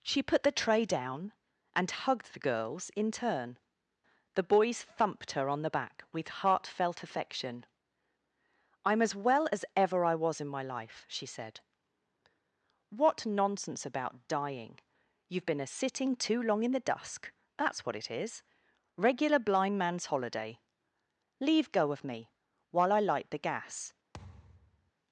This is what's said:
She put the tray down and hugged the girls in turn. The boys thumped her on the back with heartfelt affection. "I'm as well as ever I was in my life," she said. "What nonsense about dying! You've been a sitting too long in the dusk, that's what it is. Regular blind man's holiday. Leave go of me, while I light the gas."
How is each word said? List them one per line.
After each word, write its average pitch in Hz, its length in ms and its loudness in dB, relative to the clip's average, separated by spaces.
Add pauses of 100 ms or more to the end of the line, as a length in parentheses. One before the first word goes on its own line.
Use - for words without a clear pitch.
She - 200 0
put - 200 2
the 285 80 6
tray 226 340 2
down 143 480 -4 (420)
and 180 140 2
hugged - 440 -2
the - 60 -16
girls 120 560 -2
in 214 160 0
turn. 131 480 -4 (760)
The 190 80 2
boys 214 380 4
thumped - 500 -2
her 139 160 0
on 143 140 0
the 156 80 -2
back - 420 -4
with - 300 -8
heartfelt 185 640 2
affection. - 640 -8 (1160)
"I'm 220 200 4
as 202 120 2
well 254 360 2
as 208 140 -4 (100)
ever 185 300 4
I 165 100 4
was 160 240 0
in 147 80 -4
my 139 160 -4
life," 120 440 -8
she - 180 -10
said. 113 340 -12 (1300)
"What 269 360 2
nonsense 202 600 -2
about 127 420 -6
dying! 143 520 -4 (480)
You've 175 180 -4
been 143 200 0
a - 20 -12
sitting 262 480 -2
too 240 260 0
long 220 220 2
in 247 80 0
the 262 140 -2
dusk, - 460 -6 (260)
that's - 260 -2
what 107 120 -4
it 107 140 -10
is. 156 320 -6 (540)
Regular 277 440 4
blind 196 380 2
man's 175 280 -2
holiday. 117 540 -4 (800)
Leave 311 320 4
go 151 200 4
of 139 120 -6
me, 117 280 -10 (400)
while 180 220 4
I 214 60 6
light 170 320 0
the 151 120 -6
gas." - 500 -6 (1160)